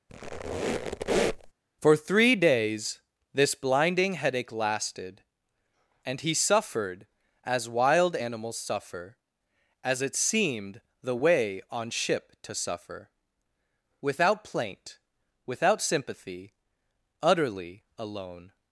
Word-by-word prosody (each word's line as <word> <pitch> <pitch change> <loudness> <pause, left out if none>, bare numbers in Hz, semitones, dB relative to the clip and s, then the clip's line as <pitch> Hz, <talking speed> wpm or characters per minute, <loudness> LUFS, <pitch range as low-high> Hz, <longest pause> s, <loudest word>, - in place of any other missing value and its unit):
For 155 +1 +7
three 215 +11 +5
days 110 - +2 0.3
this 140 +1 +4
blinding 170 +8 +2
headache 125 -9 -2
lasted, 105 -3 -4 0.8
and 130 0 -6
he 160 +3 -1
suffered 205 - +1 0.4
as 125 -2 -2
wild 140 +9 +4
animals 115 -1 -6
suffer, 115 - -8 0.6
as 130 +1 -1
it 135 -2 -3
seemed 120 - +1 0.2
the 125 0 -3
way 105 - +2
on 115 -1 -6
ship - - -2
to - - -11
suffer, - - -7 0.9
without 170 +10 +2
plaint, - - -8 0.5
without - - +2
sympathy, 95 +2 -4 0.7
utterly 95 +1 +1 0.2
alone. 95 -4 -12
120 Hz, 95 wpm, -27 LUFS, 105-155 Hz, 0.9 s, For